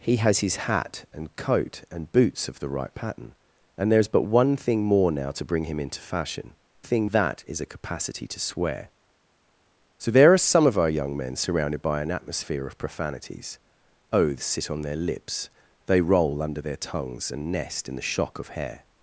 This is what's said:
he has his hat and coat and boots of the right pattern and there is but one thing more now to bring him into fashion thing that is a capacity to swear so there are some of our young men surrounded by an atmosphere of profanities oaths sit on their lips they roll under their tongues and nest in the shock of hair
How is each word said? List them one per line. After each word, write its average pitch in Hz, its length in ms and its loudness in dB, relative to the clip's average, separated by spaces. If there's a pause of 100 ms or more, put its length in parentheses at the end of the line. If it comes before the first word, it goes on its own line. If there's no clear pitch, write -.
he 120 140 2
has 110 240 4
his - 280 -2
hat - 460 -4
and 80 220 -10
coat - 560 -2
and 82 200 -10
boots - 360 2
of - 120 -12
the 71 100 -6
right 67 260 -4
pattern 60 400 -10 (420)
and 104 140 2
there 110 80 8
is 107 80 4
but - 160 4
one 123 340 4
thing 110 260 0
more 98 280 4
now 69 180 -2
to 71 160 -6
bring 80 200 0
him 78 140 -4
into 71 200 -6
fashion - 560 -6 (260)
thing 110 280 0
that 98 400 2
is 80 140 -6
a - 120 -10
capacity - 540 -8
to - 100 -12
swear 76 520 -4 (1040)
so - 140 -2
there 139 240 10
are - 160 2
some 160 160 6
of 120 100 4
our 82 140 4
young 71 260 -2
men 65 200 -6
surrounded 76 440 0
by 73 220 -2
an 76 80 -4
atmosphere 73 560 -6
of 65 100 -12
profanities - 840 -8 (540)
oaths 78 320 2
sit - 260 -4
on 76 120 -4
their 73 140 -4
lips - 520 -6 (380)
they 92 160 4
roll 80 400 2
under 76 180 -4
their 73 160 -6
tongues 64 560 -8
and 73 180 -6
nest 82 380 -6
in 65 80 -8
the - 140 -6
shock - 280 -4
of - 120 -10
hair 65 340 -8 (180)